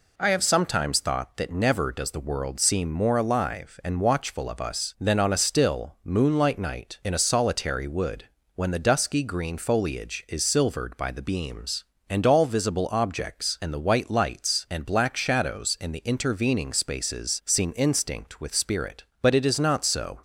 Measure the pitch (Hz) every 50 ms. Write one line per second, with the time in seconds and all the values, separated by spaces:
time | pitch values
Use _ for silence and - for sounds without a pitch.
0 | _ _ _ - 180 202 190 180 - - 165 170 180 - - 90 73 71 71 -
1 | _ - 65 65 65 _ _ - - - 87 90 107 127 135 90 76 65 64 -
2 | 71 - - 78 69 69 71 67 67 67 67 - - - 101 95 87 80 78 85
3 | 101 117 120 120 113 113 120 123 - 117 113 95 - - - - - 90 90 87
4 | 95 113 135 143 - - - - 67 60 60 - - 58 - - - - - _
5 | 95 104 104 104 98 98 98 92 - - - 147 139 98 71 62 57 - - _
6 | _ - 87 107 131 147 151 151 147 143 - - 98 80 - - - _ - -
7 | - 104 87 82 - - - 120 120 110 - - - 76 69 65 69 71 73 90
8 | 92 69 52 - - _ _ _ _ _ _ - 90 92 87 85 78 120 131 139
9 | - - - 143 139 110 92 87 85 82 85 85 - - 117 113 101 80 65 60
10 | 55 55 - - - - 85 78 - - - 147 143 113 - 69 62 62 - -
11 | 69 65 64 69 67 - 95 90 80 67 60 55 55 - - - - _ _ _
12 | _ _ 98 101 98 123 139 160 160 131 113 110 95 107 87 92 92 - 107 113
13 | 117 101 - - - - - _ - - - - 95 82 73 73 76 95 110 127
14 | - - 107 117 98 67 58 - - - - - - _ 90 82 71 - 92 110
15 | 120 131 - - - - 127 127 101 73 107 101 113 - - - - 82 80 80
16 | _ 117 123 127 - 135 110 92 117 131 131 104 73 67 - - - - 71 65
17 | - - - 60 58 60 - - _ - - - 95 85 - - 135 151 139 -
18 | - - 69 55 - _ - - 78 73 - - - - 107 87 64 50 - -
19 | - _ _ _ - 127 123 135 131 139 120 143 151 156 190 - - - - -
20 | 57 - - -